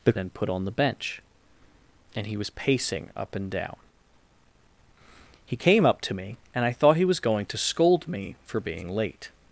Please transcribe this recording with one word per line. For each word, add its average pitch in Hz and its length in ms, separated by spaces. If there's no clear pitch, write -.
The 117 140
and 95 160
put - 160
on 92 160
the 95 60
bench, - 500
and 104 120
he 107 100
was 104 140
pacing - 680
up - 180
and 95 160
down. 90 240
He 123 120
came 190 280
up 117 180
to - 120
me, 95 240
and 123 100
I 123 80
thought 151 240
he 180 80
was 180 140
going 107 280
to - 120
scold 170 480
me 98 380
for 110 160
being 87 340
late. 107 360